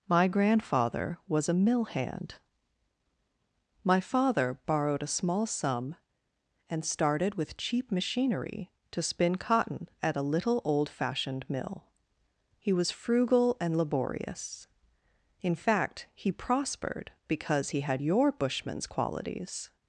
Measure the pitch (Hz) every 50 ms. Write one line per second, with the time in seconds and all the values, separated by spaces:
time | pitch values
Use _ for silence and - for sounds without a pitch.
0 | _ - 175 170 180 185 185 202 202 208 226 220 - - - 131 120 117 - -
1 | 87 117 170 - _ - 160 151 151 - 170 180 196 220 247 240 226 - - 139
2 | 123 - - - - - - - _ _ _ _ _ _ _ _ _ _ _ _
3 | _ _ _ _ _ _ _ _ _ _ _ _ _ _ _ _ _ 190 185 190
4 | 185 - - 254 262 269 233 - 131 127 131 - _ - 156 151 147 147 143 143
5 | 147 151 - - - 175 175 202 226 220 - - - 139 127 120 123 135 170 _
6 | _ _ _ _ _ _ _ _ _ _ _ _ _ _ 165 160 156 - - -
7 | 165 147 147 151 175 208 202 196 156 - - - - - - 240 254 - 190 180
8 | - - - 247 262 262 196 131 - - - - 180 _ _ _ _ _ - 175
9 | 165 - - - 175 175 180 180 - - 226 226 - - 143 - 165 _ _ _
10 | - 160 147 139 139 143 147 165 - 233 240 240 - 151 147 147 147 - - -
11 | 135 123 131 - - 135 131 131 131 - 143 131 - - - - _ _ _ _
12 | _ _ _ _ _ _ _ _ _ _ _ _ _ 208 190 175 175 - - -
13 | - - 233 240 247 233 254 247 247 247 240 _ 175 170 160 165 165 147 151 135
14 | 123 - - - - - - - - - - - - _ _ _ _ _ _ _
15 | _ _ _ _ _ _ _ _ - 180 170 - - 233 220 185 143 - - -
16 | - _ _ - - 196 180 - - - 247 269 277 - - - - - - -
17 | - - _ _ _ - 156 151 - - 156 143 139 - - 143 139 147 131 131
18 | 143 156 180 233 277 294 269 _ 143 127 - - - - - - - - - -
19 | 123 - - - - - - - 180 - - - - - _ _ _